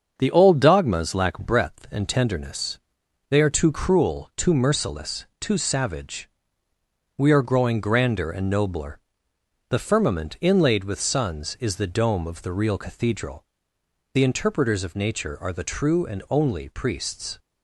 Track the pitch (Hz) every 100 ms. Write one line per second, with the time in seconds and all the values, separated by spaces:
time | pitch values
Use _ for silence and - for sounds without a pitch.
0 | _ _ 135 165 196 151 135 196 147 85
1 | - 95 92 - - 117 85 - - 107
2 | 98 - 123 85 69 - - - _ _
3 | _ _ _ 143 151 - 165 - - 190
4 | 107 71 - - - 151 127 147 - 73
5 | - - - _ - 202 - 135 127 73
6 | 71 - - _ _ _ _ _ _ _
7 | _ - 143 147 117 127 120 113 101 117
8 | 127 101 80 95 95 101 101 85 73 -
9 | _ _ _ _ _ _ _ 117 - 214
10 | 175 85 78 - 170 196 147 107 98 95
11 | - 139 107 76 76 - 117 90 98 113
12 | 117 98 82 85 92 90 107 95 - -
13 | 117 104 71 69 _ _ _ _ _ _
14 | _ 131 131 - 214 190 117 101 92 101
15 | 104 110 78 73 90 87 - - 147 170
16 | - 98 - 139 151 87 69 - 127 78
17 | - - - - _ _